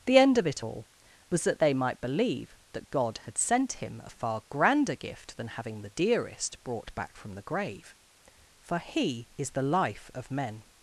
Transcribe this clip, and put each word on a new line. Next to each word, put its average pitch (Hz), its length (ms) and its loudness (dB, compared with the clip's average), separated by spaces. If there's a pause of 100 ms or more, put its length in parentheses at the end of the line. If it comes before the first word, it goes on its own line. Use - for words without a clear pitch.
"The 254 120 8
end 262 200 10
of 190 100 2
it 135 180 -2
all 117 240 -10 (440)
was 175 140 0
that 180 140 2
they 147 160 6
might 127 260 0
believe 135 560 -2 (160)
that - 180 -12
God 120 340 0
had - 120 -10
sent 254 380 2
him 113 300 -10
a - 60 -14
far 110 400 -4
grander 196 460 2
gift - 420 -12
than 117 120 -8
having 110 320 -10
the 104 160 -12
dearest 160 680 0
brought 117 320 -8
back - 200 -8
from 101 180 -14
the 98 80 -12
grave; 156 520 -8 (680)
for 175 160 -4
he 143 480 -4 (100)
is 143 140 -6
the 135 100 -4
life 139 520 0
of 127 180 -10
men. 113 320 -6 (180)